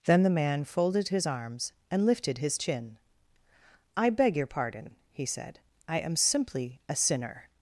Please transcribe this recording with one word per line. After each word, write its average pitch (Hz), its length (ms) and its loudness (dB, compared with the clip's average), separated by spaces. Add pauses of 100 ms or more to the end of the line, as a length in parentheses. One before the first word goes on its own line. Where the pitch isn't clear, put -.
Then 180 180 8
the 190 60 6
man 147 340 0
folded 185 460 0
his 185 180 0
arms 120 460 -8 (160)
and 196 160 2
lifted 185 340 0
his 143 180 -2
chin. 117 420 -6 (960)
"I 226 140 4
beg 233 260 4
your 143 120 0
pardon," 117 480 -6 (160)
he 139 140 -6
said, - 340 -8 (280)
"I 165 120 -2
am 165 160 -2
simply 135 720 0
a 143 80 -4
sinner." - 540 -2 (120)